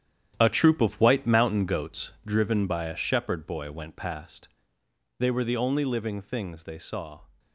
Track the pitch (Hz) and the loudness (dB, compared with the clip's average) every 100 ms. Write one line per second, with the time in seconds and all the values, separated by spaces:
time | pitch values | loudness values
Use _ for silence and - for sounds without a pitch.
0 | _ _ _ _ 113 - 160 156 110 - | _ _ _ _ 2 6 4 6 0 4
1 | 117 135 120 113 117 104 92 85 76 - | 4 4 4 4 4 2 0 -2 -2 -8
2 | - - 104 107 107 107 98 85 82 80 | -10 -12 -2 0 2 0 0 -2 -4 -6
3 | - 123 - 85 78 82 73 73 80 - | -2 -2 -2 -6 -4 -8 -6 -10 -12 -8
4 | 92 78 78 - - _ _ _ _ _ | -8 -8 -12 -18 -18 _ _ _ _ _
5 | _ _ 123 123 120 120 127 143 139 120 | _ _ -2 0 -2 0 0 0 0 -2
6 | 107 101 98 123 92 82 - 80 - 104 | -4 -6 -6 -6 -6 -8 -12 -12 -8 -8
7 | 80 76 - _ _ | -10 -14 -20 _ _